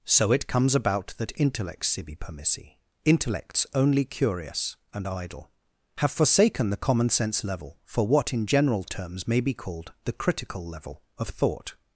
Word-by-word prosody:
So 110 -1 +6
it 135 +3 +2
comes 130 +2 +3
about 100 -7 0
that 115 - -4
intellects 120 - -1
SIBI 75 -1 -3
PERMISSI, 80 -4 -3 0.3
intellects 145 - +2
only 140 +1 +4
curious 95 - -2 0.2
and 100 -1 -6
idle, 90 -2 -8 0.5
have 145 -2 +2
forsaken 155 - +5
the 100 - -5
common 120 -2 +3
sense 110 -2 +2
level 95 -3 -7
for 110 -3 -1
what 145 +2 +3
in 110 -3 -1
general 140 -8 +3
terms 90 0 -8
may 120 +2 +2
be 135 +2 -1
called 85 -7 -10
the - - -3
'critical' 90 -3 -4
level 80 -2 -12 0.2
of - - -5
thought. - - -3
110 Hz, 160 wpm, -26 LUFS, 95-135 Hz, 0.5 s, So